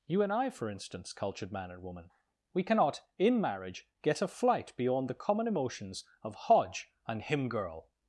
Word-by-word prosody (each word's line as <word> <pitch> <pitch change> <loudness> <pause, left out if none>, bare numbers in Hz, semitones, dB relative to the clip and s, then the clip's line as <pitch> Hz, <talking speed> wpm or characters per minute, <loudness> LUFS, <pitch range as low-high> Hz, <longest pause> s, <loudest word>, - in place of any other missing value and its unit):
You 190 +6 +3
and 200 0 0
I 255 +4 +2
for 120 - -6
instance, 95 -2 -9
cultured 100 0 -6
man 95 -3 -7
and 90 0 -15
woman, 90 -2 -12 0.5
we 185 - +2
cannot, 220 +3 +4 0.2
in 230 +6 +6
marriage, 95 - -3
get 150 +4 +2
a - - +1
flight 245 +5 +2
beyond 130 +1 +1
the - - -11
common 210 +3 +2
emotions 110 - -3 0.2
of - - -10
Hodge - - +5 0.2
and 115 -2 -4
him 135 +2 -1
girl!" 95 -8 -5
125 Hz, 185 wpm, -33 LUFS, -, 0.5 s, in